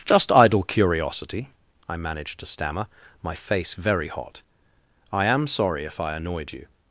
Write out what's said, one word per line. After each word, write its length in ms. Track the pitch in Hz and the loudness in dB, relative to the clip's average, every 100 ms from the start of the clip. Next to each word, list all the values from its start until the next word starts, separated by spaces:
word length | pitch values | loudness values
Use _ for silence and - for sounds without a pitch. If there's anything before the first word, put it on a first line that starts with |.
"Just 260 | - 202 - | 6 4 6
idle 320 | 131 117 104 | 8 8 6
curiosity," 880 | 92 113 95 82 76 - - 98 135 _ _ _ - | 0 2 4 2 -2 -6 -8 -10 -10 _ _ _ -10
I 80 | |
managed 440 | 85 82 78 76 - | -8 -6 -8 -10 -12
to 80 | - | -12
stammer, 400 | - 76 82 107 - - _ | -6 -6 -4 -8 -14 -20 _
my 140 | 87 | -10
face 400 | 85 - 98 82 | -10 -2 -2 -2
very 320 | - 90 92 80 | -2 0 0 -2
hot. 340 | - 62 - _ _ _ _ _ _ _ | -8 -12 -16 _ _ _ _ _ _ _
"I 120 | 98 | 0
am 200 | 101 135 | 2 2
sorry 400 | 147 - 98 76 | 0 0 0 -2
if 140 | 76 - | -6 -6
I 160 | 80 | -6
annoyed 360 | 78 85 85 76 | -6 -6 -6 -8
you." 140 | 67 65 _ _ | -14 -18 _ _